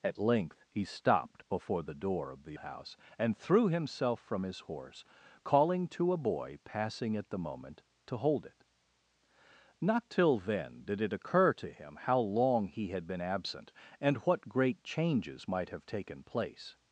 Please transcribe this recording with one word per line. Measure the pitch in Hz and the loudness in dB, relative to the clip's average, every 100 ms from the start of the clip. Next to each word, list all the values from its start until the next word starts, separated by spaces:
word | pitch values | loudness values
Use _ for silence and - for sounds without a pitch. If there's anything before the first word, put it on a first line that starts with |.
At | 95 - | -2 2
length | 107 120 82 - _ | 4 4 2 -8 _
he | 104 | -4
stopped | 95 - - 98 - - - | -4 0 4 4 2 -16 -6
before | 92 - 90 | -6 -2 -2
the | 78 | -2
door | 73 95 90 69 | -6 -2 -2 -4
of | 67 | -10
the | 71 - | -14 -12
house | 147 127 123 - - - | -12 -12 -14 -18 -20 0
and | 117 104 | 0 0
threw | - 196 220 | 4 4 6
himself | 170 151 - 127 117 | 0 -2 0 0 0
from | - 101 | -4 -4
his | 92 92 | -2 -6
horse, | - 73 65 - - - - - | -10 -10 -10 -18 -20 -20 -20 -16
calling | - 143 160 180 180 | 2 4 4 2 -2
to | - 175 | 0 0
a | 180 | 2
boy | 123 76 64 73 | 0 -2 -4 -12
passing | - 107 110 - 117 107 | -8 -4 -4 -2 -2 -2
at | - | -2
the | 95 | -6
moment | 80 65 65 78 _ _ - | -4 -8 -12 -18 _ _ -8
to | 117 | 0
hold | 143 131 - | 0 0 -4
it. | _ _ _ _ _ _ _ _ _ - - - _ | _ _ _ _ _ _ _ _ _ -20 -20 -20 _
Not | 170 226 _ | 0 0 _
till | - 170 117 | 4 4 4
then | 92 101 65 60 | 0 -2 -4 -12
did | 110 104 | -6 -2
it | 107 | -2
occur | 98 - 180 185 | -4 2 4 4
to | - 85 | 2 -8
him | - 73 73 | -12 -16 -8
how | - 127 | 0 2
long | 107 104 131 120 98 | 2 2 4 2 0
he | - 98 | -4 -4
had | 92 85 | -4 -4
been | 92 | -4
absent, | 90 98 80 67 - - - - | -2 -4 -6 -12 -16 -20 -20 -2
and | 143 131 | 0 0
what | - 175 117 | 0 0 0
great | 127 131 - | 2 2 0
changes | - - 170 135 87 65 - | -6 -2 2 2 0 -10 -4
might | 92 87 | -2 -2
have | 82 | -8
taken | - 104 92 69 | -8 -8 -8 -14
place. | - 123 90 - - - _ | -6 -4 -4 -8 -18 -20 _